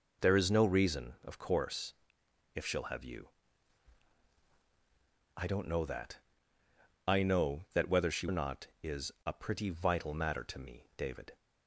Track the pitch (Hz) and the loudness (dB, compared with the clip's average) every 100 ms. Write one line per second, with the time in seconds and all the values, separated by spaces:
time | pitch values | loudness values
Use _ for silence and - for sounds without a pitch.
0 | _ _ 92 98 90 107 107 95 95 73 | _ _ 6 6 6 4 6 4 2 0
1 | 62 - - - - 85 65 - - _ | -8 -14 -16 -14 0 0 0 -8 -12 _
2 | _ _ _ _ _ - - 73 - 62 | _ _ _ _ _ -10 -6 -6 -6 -8
3 | 62 57 - _ _ _ _ _ _ _ | -8 -14 -16 _ _ _ _ _ _ _
4 | _ _ _ _ _ _ _ _ _ _ | _ _ _ _ _ _ _ _ _ _
5 | _ _ _ - 90 101 - 85 78 60 | _ _ _ -6 -2 -2 0 -2 -2 -6
6 | 58 - _ _ _ _ _ _ _ _ | -10 -18 _ _ _ _ _ _ _ _
7 | - 98 95 92 76 73 - 87 82 90 | 2 4 4 4 2 -2 -2 0 4 4
8 | 85 - 98 90 69 65 - _ 78 71 | 2 -2 -2 -2 -2 -6 -14 _ -6 -6
9 | 69 - - - - 107 101 82 90 87 | -8 -8 -8 -6 -6 -2 -4 0 2 2
10 | - 78 80 71 - - 65 60 - - | -2 -2 -2 -2 -8 -12 -12 -16 -20 -6
11 | 69 62 - - _ _ | -6 -6 -16 -20 _ _